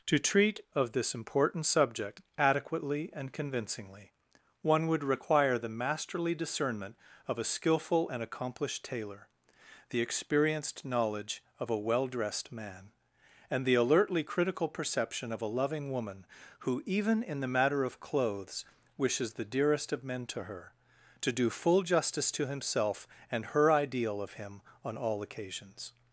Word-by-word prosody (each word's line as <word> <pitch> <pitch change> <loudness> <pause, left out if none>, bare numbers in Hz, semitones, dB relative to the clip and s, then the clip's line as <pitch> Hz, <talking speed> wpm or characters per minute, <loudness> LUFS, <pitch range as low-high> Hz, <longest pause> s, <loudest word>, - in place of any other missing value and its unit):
To 155 -5 +5
treat 205 +6 +5
of 135 -5 +2
this - - 0
important 140 +7 +1
subject 135 - +2 0.2
adequately 145 +2 +1
and 135 -3 -8
convincingly, 105 - -6 0.5
one 155 +1 +4
would 160 -2 +1
require 135 -1 +4
the 115 0 -6
masterly 155 +8 -2
discernment 135 -11 -3 0.3
of - - -3
a - - -2
skillful 160 +1 +2
and 125 -2 -5
accomplished 125 +4 -5
tailor, 105 -5 -8 0.6
the 120 - +1
experienced 150 +4 +1
knowledge 110 -5 -2 0.2
of - - -5
a 110 -2 0
well 115 +5 +1
dressed 115 -5 -3
man, 100 -4 -12 0.6
and 130 0 0
the 130 -1 +6
alertly 155 - +5
critical 175 0 0
perception 135 -6 -2
of 115 +1 -5
a 110 0 -3
loving 140 +2 -1
woman 100 -7 -6 0.4
who, 130 -1 -1
even 210 +3 +2
in 150 - -5
the 130 - -2
matter 135 +2 +3
of 125 - -4
clothes, 110 -9 -2 0.3
wishes 115 - 0
the 115 - -5
dearest 145 +6 +1
of 145 - -3
men 125 -2 -5
to - - -6
her, - - -12 0.5
to 135 - +1
do 120 -1 +2
full 175 +10 +4
justice 165 -5 +2
to 150 - -1
himself 130 -7 -1 0.2
and 115 -2 -3
her 150 +1 +6
ideal 125 -8 +1
of 100 - -9
him 100 -2 -12 0.2
on 110 - -6
all 110 -3 -2
occasions. 100 +1 -9
130 Hz, 150 wpm, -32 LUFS, 115-150 Hz, 0.6 s, the